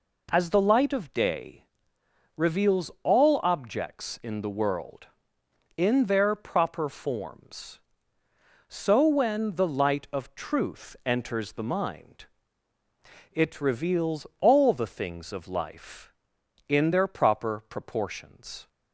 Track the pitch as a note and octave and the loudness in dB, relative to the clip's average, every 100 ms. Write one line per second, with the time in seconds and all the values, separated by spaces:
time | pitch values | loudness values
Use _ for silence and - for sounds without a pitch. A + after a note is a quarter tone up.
0 | _ _ - F3 E3+ G3+ G3 A3 C#4 C4+ | _ _ -2 -2 2 2 4 4 2 -2
1 | D3+ - G2+ D2+ B1 - _ _ _ _ | -6 0 0 0 -10 -20 _ _ _ _
2 | _ _ _ - E3 E3 G3+ F#3+ D#3+ - | _ _ _ -2 0 2 2 2 -2 -6
3 | - A3 C#4+ G3 F3+ E3+ A#2+ G#2+ E2 - | 2 4 4 4 0 -2 -4 -6 -6 -8
4 | - - A2+ G#2+ G2+ G2+ G#2 F2+ C2+ - | -14 -10 -8 -4 -4 -2 0 0 -6 -18
5 | - _ _ _ _ _ _ - F#3 C4+ | -20 _ _ _ _ _ _ -2 0 2
6 | G3+ G3 G3+ G#3+ - F3+ E3 - D3 - | 2 2 2 -2 -2 0 0 -2 -6 -6
7 | D3 A#2 F2+ - - - - - _ _ | -6 -4 -6 -12 -20 -18 -18 -20 _ _
8 | _ _ _ _ _ _ _ - - A3 | _ _ _ _ _ _ _ -6 2 4
9 | D#4 C#4+ A#3 G#3+ A3 E3 F3+ C3+ C#3+ C#3+ | 6 2 0 -2 -4 0 -2 2 2 2
10 | - C#3 - - - C#4+ B2+ - - - | -2 -8 -8 -16 -4 -2 -2 -6 -20 -8
11 | C3 B2 A#2 A2+ G#2 - A2 F#3 C#3 D#2+ | -2 -2 -2 -6 -6 -8 -4 -4 -4 -8
12 | E2 - - _ _ _ _ _ _ _ | -18 -20 -20 _ _ _ _ _ _ _
13 | - - _ - D#3+ - C#3+ A#2+ F3 F3 | -20 -20 _ -2 -2 0 -2 0 -2 0
14 | D#3+ D#3 - _ G#3 C#4+ C4+ C3+ A2+ - | -2 -6 -10 _ 4 6 4 2 -4 -4
15 | F#2+ E2+ - G2 F#2 F2+ D#2+ - - - | -8 -6 -10 -10 -4 -4 -4 -10 -20 -20
16 | - _ _ _ _ _ - C#3+ D#3+ F3+ | -20 _ _ _ _ _ -2 0 2 0
17 | F#3+ - A#2 G#2+ A2+ G#2+ _ - - A2+ | -2 2 2 2 -2 -6 _ -12 -6 -4
18 | G2 - D2 - - - - _ _ | -4 -8 -16 -20 -18 -18 -20 _ _